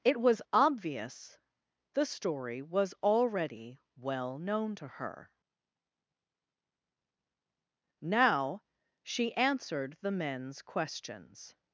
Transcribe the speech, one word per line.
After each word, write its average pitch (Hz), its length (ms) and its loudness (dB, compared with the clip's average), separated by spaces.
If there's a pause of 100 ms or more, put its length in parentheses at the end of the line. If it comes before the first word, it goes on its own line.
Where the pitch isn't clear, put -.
It 262 160 6
was 233 220 6 (100)
obvious 180 840 2 (560)
the 285 120 2
story 131 560 -4
was 185 320 0 (100)
already 175 760 2 (180)
well 131 440 -4
known 214 360 -2
to 143 120 -12
her. - 440 -10 (2750)
Now 175 600 2 (400)
she - 320 -2
answered 175 680 -2
the 202 120 -4
men's 135 500 -6
questions. - 920 -8 (200)